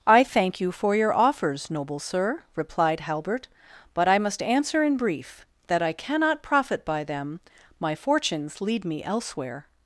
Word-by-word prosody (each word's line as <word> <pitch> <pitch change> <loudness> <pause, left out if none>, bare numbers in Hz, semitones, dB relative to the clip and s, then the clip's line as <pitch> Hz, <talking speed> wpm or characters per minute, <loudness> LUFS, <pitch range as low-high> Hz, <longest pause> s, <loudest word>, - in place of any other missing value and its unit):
"I 225 +3 +10
thank 210 -8 +1
you 180 -1 -1
for 205 +2 0
your 215 0 +3
offers, 160 - +2
noble 145 -2 -5
sir," 195 - -2
replied 160 0 0
Halbert, 160 - -4 0.5
"but 175 +1 +2
I 190 +1 +7
must 205 0 -1
answer 290 +7 +2
in 295 -2 +3
brief, 165 - -4 0.2
that 170 -1 +2
I 160 -1 0
cannot 310 - 0
profit 280 -3 +1
by 155 -1 -2
them 150 +1 -7 0.4
my 160 -2 -1
fortunes 165 - -1
lead 220 +2 -1
me 160 -4 -5
elsewhere." 145 - -5
185 Hz, 165 wpm, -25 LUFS, 155-240 Hz, 0.5 s, I